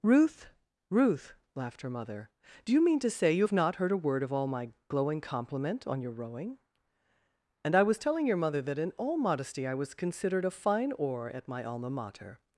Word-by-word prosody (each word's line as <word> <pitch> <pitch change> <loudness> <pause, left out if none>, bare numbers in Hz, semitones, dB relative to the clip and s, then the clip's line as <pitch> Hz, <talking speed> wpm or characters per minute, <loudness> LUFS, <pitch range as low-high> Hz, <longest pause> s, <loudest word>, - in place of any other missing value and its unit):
"Ruth, 285 +8 +6 0.4
Ruth," 210 - +3 0.2
laughed 120 -3 -8
her 130 - -7
mother, 110 -3 -9 0.3
"do 235 - +1
you 305 +4 +8
mean 330 -3 +5
to 240 - +2
say 185 - +4
you 180 +6 +4
have 210 0 +4
not 175 -3 +3
heard 185 0 0
a 200 - +4
word 140 -6 0
of 135 - -3
all 135 -1 0
my 125 -3 -5 0.2
glowing 145 +2 0
compliment 140 - -4
on 135 - -2
your 125 -1 -6
rowing?" 120 - -9 1.1
"And - - +1
I 190 - +10
was 220 +1 +3
telling 300 +4 0
your 225 -7 +3
mother 155 -4 0
that 140 +2 -4
in 165 +4 -2
all 300 +8 -2
modesty 140 - -1
I 130 - -2
was 140 +1 -5
considered 185 +1 -1
a 185 - +1
fine 210 +8 0
oar 125 - -3
at 130 +2 -11
my 125 -1 -6
Alma 120 +2 -6
Mater." 115 -8 -9
150 Hz, 210 wpm, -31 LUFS, 130-210 Hz, 1.1 s, I